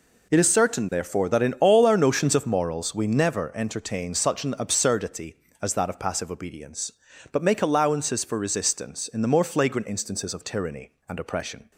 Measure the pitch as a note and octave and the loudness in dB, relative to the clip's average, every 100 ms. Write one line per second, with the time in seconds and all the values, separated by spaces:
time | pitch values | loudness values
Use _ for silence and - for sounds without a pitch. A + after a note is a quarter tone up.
0 | _ _ _ D#3 F3 A3 A#3 A#3 G2+ F2+ | _ _ _ 4 4 4 2 2 -2 -2
1 | E2+ G2+ F2+ A#2 B2 - F3+ A3 A#3 G#3 | 0 0 2 2 2 4 6 8 6 6
2 | C#3 B2+ D3 C#3+ A#2+ G2 E2+ E2 E2+ G#2 | 4 4 2 2 2 0 0 -4 -6 -2
3 | G#2+ A#2+ E3 A2+ D#2+ A2 A2 A2 - F#2 | 0 2 2 0 -6 -4 -6 -6 -6 -6
4 | F2+ F2 C3 - C#3+ - A2 - C3+ A2+ | -4 -2 -2 -2 -6 -6 -2 0 2 0
5 | F#2+ - E2 - _ _ G2+ - F2+ F#2 | -4 -10 -14 -16 _ _ -4 -2 -2 -2
6 | F#2+ F#2 F2 E2+ F2+ D#2 C#2+ - - _ | -4 -4 -6 -8 -10 -12 -14 -10 -12 _
7 | _ - - C#3+ F3 G#3+ E3+ D3 D3+ D3+ | _ -20 -6 0 0 2 2 2 2 0
8 | C#3+ A#2+ - A2+ G2+ G2+ - - A#1+ - | -2 -4 -2 -2 -2 -2 -2 -4 -8 -10
9 | - A2+ A2 D3+ F3 D3 C3+ B2 G#2+ G2 | -8 -2 2 2 2 2 2 0 -4 -6
10 | - F#2+ F#2+ F2 - G#2+ F2 C#2 B1+ _ | -6 -6 -6 -10 -6 -4 -4 -8 -16 _
11 | - F2 E2 F2+ - - - | -12 -10 -6 -6 -6 -14 -20